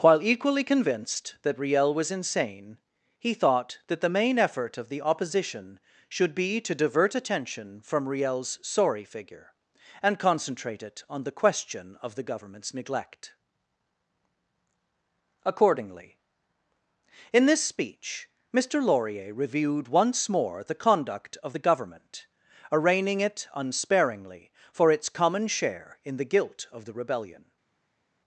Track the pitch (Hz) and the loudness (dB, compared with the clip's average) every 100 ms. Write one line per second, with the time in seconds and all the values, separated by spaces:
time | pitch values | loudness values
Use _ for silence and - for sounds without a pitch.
0 | 160 156 208 240 285 277 269 277 190 113 | 8 8 4 2 2 0 2 2 2 -2
1 | 110 - - - 143 127 139 139 143 151 | -6 -10 -10 -4 -4 -2 2 4 4 2
2 | 165 190 175 196 120 98 101 113 _ _ | -2 -4 -4 -2 -2 -6 -18 -20 _ _
3 | _ _ 233 208 156 123 123 - _ 165 | _ _ -6 2 4 2 -2 -16 _ -2
4 | 175 190 240 247 190 - 117 - 117 139 | 0 2 2 2 2 0 -6 -8 -8 -4
5 | 147 160 175 196 175 110 95 95 _ _ | -2 -2 0 -2 -4 -10 -14 -20 _ _
6 | _ - 175 147 185 220 214 147 151 151 | _ -2 0 0 -2 -2 -4 0 2 2
7 | 196 254 - 185 123 - 101 101 - 151 | 2 0 -4 -4 -4 -12 -12 -16 -4 -2
8 | 135 139 135 131 127 - - - 180 107 | -2 -2 -2 -2 -6 -10 -4 2 2 0
9 | 101 113 98 82 - _ _ _ - - | -8 -14 -14 -20 -20 _ _ _ -20 -2
10 | 196 208 190 160 - 123 123 104 107 - | -2 2 2 2 -4 -8 -8 -8 -12 -16
11 | - 143 135 - 214 - - 101 92 98 | -12 -8 -8 2 2 2 -10 -12 -14 -12
12 | 120 110 120 110 104 104 - 131 123 131 | -10 -10 -8 -10 -10 -14 -12 -10 -6 -6
13 | - - - _ _ _ _ _ _ _ | -6 -18 -20 _ _ _ _ _ _ _
14 | _ _ _ _ _ _ _ _ _ _ | _ _ _ _ _ _ _ _ _ _
15 | _ _ _ _ 190 185 208 135 104 90 | _ _ _ _ -6 4 4 4 -4 -14
16 | - _ _ _ _ _ _ _ _ _ | -20 _ _ _ _ _ _ _ _ _
17 | _ - - 240 262 302 - - 127 - | _ -20 2 4 6 4 0 -4 -6 -6
18 | - - - _ _ 247 254 302 240 135 | -12 -12 -14 _ _ -2 0 0 4 4
19 | 110 104 98 107 139 147 147 147 120 156 | 2 -6 -10 -6 -2 0 0 -2 2 4
20 | 233 247 - 180 107 87 - 160 226 196 | 4 0 0 0 0 -4 -8 0 2 2
21 | 120 101 - - 147 147 175 156 98 82 | 0 -8 -12 -12 -10 0 2 2 0 -14
22 | _ - - _ _ _ - 156 165 185 | _ -20 -20 _ _ _ 0 2 4 2
23 | 196 196 202 - - 143 131 127 - 190 | 0 0 -2 -4 -12 -8 -6 -6 2 4
24 | 143 104 95 90 87 _ _ - 165 151 | 4 0 -14 -20 _ _ _ 4 4 4
25 | - - 170 190 220 - 139 87 - - | -2 0 0 2 -2 -2 -4 -4 -16 -16
26 | 143 131 131 196 - - - 120 107 110 | -12 -8 0 0 0 -8 -16 -14 -14 -10
27 | 120 123 101 78 _ _ _ _ _ _ | -6 -6 -6 -16 _ _ _ _ _ _
28 | _ _ | _ _